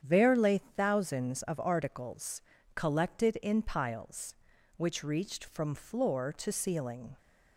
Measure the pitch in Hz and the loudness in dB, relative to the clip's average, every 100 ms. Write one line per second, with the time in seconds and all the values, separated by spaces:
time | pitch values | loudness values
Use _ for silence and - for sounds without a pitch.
0 | 135 180 240 254 208 196 - - 202 208 | 4 6 8 6 6 4 -2 0 2 2
1 | 190 131 123 131 - 151 - 170 143 - | 0 -2 -2 -4 -6 -4 0 0 -2 -6
2 | 123 - - - _ _ _ - 160 147 | -12 -10 -10 -12 _ _ _ -4 0 2
3 | 180 - 226 - 202 220 - 165 123 113 | 0 2 0 2 0 0 0 -2 -2 -4
4 | - - - _ _ _ _ - 170 - | -10 -12 -14 _ _ _ _ -4 -2 -2
5 | 143 151 202 - - - 151 143 - 226 | -2 -2 -4 -10 -10 -4 -4 -4 -6 -2
6 | 254 131 131 - - - - 170 123 120 | 0 0 -4 -4 -6 -4 -2 -2 -4 -8
7 | 123 135 _ _ _ | -14 -18 _ _ _